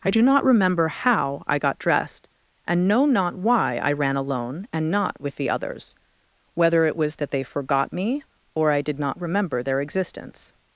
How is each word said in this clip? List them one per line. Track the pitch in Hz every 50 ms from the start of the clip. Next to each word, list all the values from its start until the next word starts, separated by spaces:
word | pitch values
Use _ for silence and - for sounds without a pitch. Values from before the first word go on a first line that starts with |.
| -
I | 185
do | 196 220
not | 233 262 269 285 -
remember | 262 247 214 196 185 185 165 165
how | 160 - - - 254 226 160 143 139 139 147 -
I | - 143 147
got | - 139 139 _
dressed, | - 170 151 151 - - - - _ _ _ _ _ _ _ _ _
and | - 175 175 180
know | 190 208 240 285
not | 302 254 202 180 175 170
why | 185 185 220 247 208 143 127 123
I | - - 143
ran | 147 143 143 135 139
alone | 139 135 139 135 123 120 120 135 170 196 - -
and | 160 156 156
not | 185 208 196 - - -
with | 139 143 -
the | - 143 -
others; | 107 - - - - - - - - _ _ _ _ _ _ _ _ _ _ _ _
whether | 170 170 165 165 165 160
it | 156 -
was | 165 156 151 156
that | - 147 139
they | - 135 135
forgot | - - 143 135 135 139 135 139 - -
me, | 180 190 220 262 294 - _ _ _ _ _ _
or | 160 156 151
I | 147 147
did | 143 151 143 139
not | 147 139 - 170
remember | 180 160 175 202 202 160 131 123
their | 123 135 135 139
existence. | 143 147 - 185 185 - - - - - - - - - _ _ _ _ _